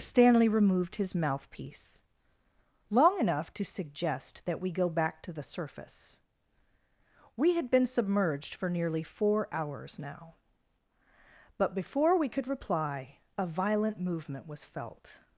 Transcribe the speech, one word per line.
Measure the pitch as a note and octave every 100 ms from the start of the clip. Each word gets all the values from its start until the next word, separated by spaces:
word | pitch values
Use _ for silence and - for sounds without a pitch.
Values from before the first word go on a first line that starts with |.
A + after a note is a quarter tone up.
Stanley | - - A#3+ A#3 A3+
removed | G#3+ G#3 F#3 F3
his | - F#3+
mouthpiece | E3+ D#3 C3+ - - C3+ - - - _ _ _ _ _ _ _ _ _
long | G#3+ E4 G4
enough | G#3 D3 -
to | -
suggest | G3+ - D#3 D3 E3 C3+ - -
that | - D#3+
we | F#3
go | E3+ F3+
back | E3 D#3+ -
to | -
the | D#3+
surface: | - - D3+ - - - - - _ _ _ _ _ _ _ _ _ _ - -
we | D#4+
had | E4+ B3+
been | B3+
submerged | B3+ - G3 G3+ F#3 C#3+ -
for | - F3+
nearly | F3 E3+ D#3+
four | D#3+ - G#3 G#3 -
hours | D#3+ D3 B2+ C#3 -
now. | C#3+ - D#3+ _ _ _ _ _ _ _ _ _ - - - -
But | G3
before | F#3 F3 C#4 D#4 F4+
we | C#4
could | - A#3+
reply | C4+ - E3 D3+ C#3 C3 _ _ -
a |
violent | F3+ D#3+ G3 G#3+ G#3+ G#3
movement | F3+ E3 D3+ C#3 D#3
was | D3
felt. | - D3+ A#2 - - - _